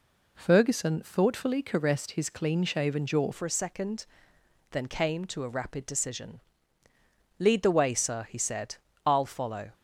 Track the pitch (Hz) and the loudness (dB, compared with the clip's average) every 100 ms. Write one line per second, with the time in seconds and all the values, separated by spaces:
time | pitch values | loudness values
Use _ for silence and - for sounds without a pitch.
0 | _ _ _ - - 180 233 - 160 160 | _ _ _ -8 6 6 6 0 -2 -2
1 | - - 202 - 262 262 277 170 147 143 | -2 2 2 2 -2 -2 -2 0 2 0
2 | - - 151 - 156 165 180 160 147 147 | -2 -6 -6 -4 -2 0 0 0 -2 -2
3 | 139 156 135 - 170 - 185 - 196 220 | 0 0 0 -4 -6 -4 -4 -6 -6 -6
4 | - _ _ _ _ _ _ 143 127 - | -12 _ _ _ _ _ _ -6 -6 -2
5 | 160 160 185 - 127 127 120 139 127 139 | -2 -2 -6 -6 -4 -6 -6 -10 -6 -4
6 | 131 123 107 - _ _ _ _ _ _ | -4 -6 -12 -18 _ _ _ _ _ _
7 | _ _ _ _ 190 226 202 165 139 117 | _ _ _ _ 4 6 4 4 4 0
8 | - 113 110 120 - 107 107 - _ _ | -2 -4 -8 -6 -4 -4 -8 -12 _ _
9 | - 139 139 - 123 104 101 - | 2 4 2 -4 -6 -6 -10 -14